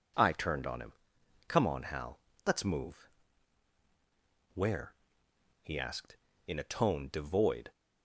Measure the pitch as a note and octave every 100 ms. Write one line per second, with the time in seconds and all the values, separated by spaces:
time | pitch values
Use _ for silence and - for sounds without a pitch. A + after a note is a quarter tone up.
0 | _ - G2+ D2+ F2 C#2+ C2+ B1 A1 -
1 | _ _ _ _ _ E3+ G2+ C2+ - C#2
2 | A#1+ - _ _ - - G2+ D2+ - -
3 | - _ _ _ _ _ _ _ _ _
4 | _ _ _ _ _ - G2+ F2 - _
5 | _ _ _ _ _ _ - D2 B1 -
6 | - - _ _ - D#2 - - A2 D2+
7 | C#2 D#2+ D2+ F#2+ G#2+ A#1+ - _ _ _